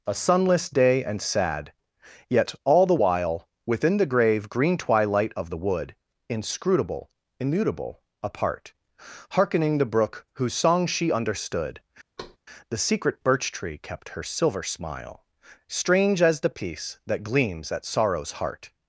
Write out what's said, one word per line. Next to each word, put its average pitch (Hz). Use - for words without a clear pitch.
A 101
sunless 180
day 127
and 104
sad: 78
yet 113
all 175
the 170
while 90
Within 151
the 202
grave 113
green 160
twilight 107
of 87
the 85
wood, 82
inscrutable, 110
immutable, 131
apart, -
Hearkening 160
the 117
brook, 110
whose 123
song 170
she 170
understood, 98
The 117
secret -
birch 135
tree 78
kept -
her 85
silver 98
smile, 67
Strange 190
as 165
the 170
peace -
that 104
gleams 104
at -
sorrow's 95
heart. -